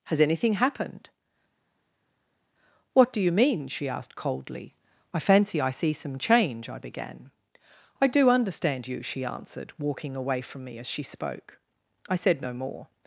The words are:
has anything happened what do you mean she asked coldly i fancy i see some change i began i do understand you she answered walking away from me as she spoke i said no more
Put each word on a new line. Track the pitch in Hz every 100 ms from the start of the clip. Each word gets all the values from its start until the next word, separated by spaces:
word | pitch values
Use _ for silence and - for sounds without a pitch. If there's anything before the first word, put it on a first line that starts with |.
has | - 147
anything | 151 165 233
happened | 196 190 - 165 - - _ _ _ _ _ _ _ _ _ _ _ _ _ _ _ _ _ _
what | - 247
do | 214
you | 180
mean | 175 277 185 135
she | - 135
asked | 127 127
coldly | - 143 131 135 127 - _ _ _ _
i | 165
fancy | - 196 202 160
i | 131
see | - 160
some | 151 147 135
change | - 233 170 117 117
i | 117
began | 120 131 117 127 131 _ _ _ _ - _ _
i | 269
do | 285 262
understand | 247 214 - 156 131 123
you | 127
she | - 135
answered | 127 120 - 135 135 -
walking | 147 135 143
away | 135 131 131
from | 123 139
me | 127 117
as | 120
she | -
spoke | 143 - 71 - - - _ _ _ _ -
i |
said | 185 202 147
no | 123
more | 123 131 - 139 _